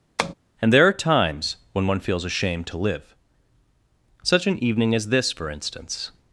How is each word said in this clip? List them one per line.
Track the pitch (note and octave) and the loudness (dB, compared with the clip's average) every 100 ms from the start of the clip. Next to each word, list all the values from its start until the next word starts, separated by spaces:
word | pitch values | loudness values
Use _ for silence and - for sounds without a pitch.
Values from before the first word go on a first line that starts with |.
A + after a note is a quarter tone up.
| _ - - - _ _ | _ -6 -6 -8 _ _
And | A2+ | 4
there | B2+ F3+ | 6 6
are | |
times | F#3+ D#3+ D3 E2+ D2 - - _ | 4 2 2 2 -2 -8 -10 _
when | G2 | -2
one | F#2+ F#2+ | 0 0
feels | - F2+ | -2 -4
ashamed | F2 - F#2+ E2+ E2 | -4 -4 -2 -2 -6
to | E2 | -4
live. | G2+ D2+ - _ _ _ _ _ _ _ _ _ _ _ | -2 -4 -10 _ _ _ _ _ _ _ _ _ _ _
Such | - F3 G3 | 0 0 2
an | F3+ | 0
evening | A#2+ A2 A2+ | 0 2 2
as | A2+ G#2+ | 0 0
this | B2+ B2 | 0 0
for | - D#2 | -6 -8
instance." | D2 - - - - - _ _ | -8 -10 -12 -12 -12 -12 _ _